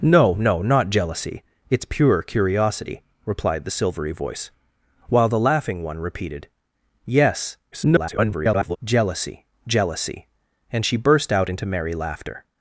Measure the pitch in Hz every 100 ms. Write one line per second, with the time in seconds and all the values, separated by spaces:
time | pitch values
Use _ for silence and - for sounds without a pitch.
0 | 151 170 113 90 110 85 101 135 101 101
1 | 85 78 - 82 _ _ _ 123 - -
2 | 143 90 - 113 95 98 107 - - -
3 | _ _ - 101 95 80 76 - 95 82
4 | 76 78 67 - - _ _ _ _ _
5 | - 120 117 110 120 151 127 90 82 78
6 | 85 - 82 73 - _ _ _ _ _
7 | - 131 139 - - - _ - 165 160
8 | 82 90 107 80 78 104 101 110 110 117
9 | 104 82 - 50 _ _ - 110 92 80
10 | - - _ _ _ _ _ 117 - 117
11 | 139 151 - 98 92 90 98 92 82 82
12 | 80 76 - - _ _